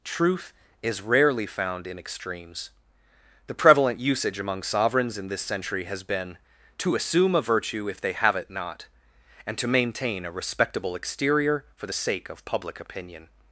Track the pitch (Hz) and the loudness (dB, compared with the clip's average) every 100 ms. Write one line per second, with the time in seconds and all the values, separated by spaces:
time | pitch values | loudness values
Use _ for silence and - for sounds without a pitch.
0 | - - 175 185 - _ _ _ 120 98 | -8 2 2 2 -6 _ _ _ -4 -4
1 | 104 123 147 123 101 - 92 90 87 90 | 4 6 6 4 -4 -4 -4 -4 -8 -10
2 | 85 - 92 87 85 85 - _ _ _ | -10 -10 -8 -10 -10 -12 -12 _ _ _
3 | _ _ _ _ - 135 165 143 131 117 | _ _ _ _ -12 6 8 10 6 2
4 | 131 135 107 95 98 95 - 104 113 127 | 0 0 0 -2 -4 -4 -2 2 4 2
5 | 123 104 95 95 - 101 - 95 90 98 | 0 -6 -6 -6 -4 -6 -4 -6 -4 -8
6 | 95 98 92 87 _ _ _ - 185 107 | -4 -4 -4 -12 _ _ _ -4 0 0
7 | - 170 190 175 117 113 - 110 104 92 | 2 4 4 4 4 2 2 -4 -4 -4
8 | 98 - 110 95 - 95 87 80 - _ | -4 2 2 2 -6 -8 -8 -10 -18 _
9 | _ _ _ - - 107 120 127 120 110 | _ _ _ -12 -8 -4 2 2 2 -4
10 | 131 98 87 90 - - 120 107 92 90 | -6 -4 -6 -8 -8 0 0 0 -4 -6
11 | - - 139 147 147 147 - _ 95 - | -8 -2 0 2 0 -2 -6 _ -8 -4
12 | - 98 - 82 - 110 87 - - 98 | -2 -4 -6 -14 -6 -4 -4 -10 -10 -10
13 | 90 85 80 _ _ | -10 -14 -18 _ _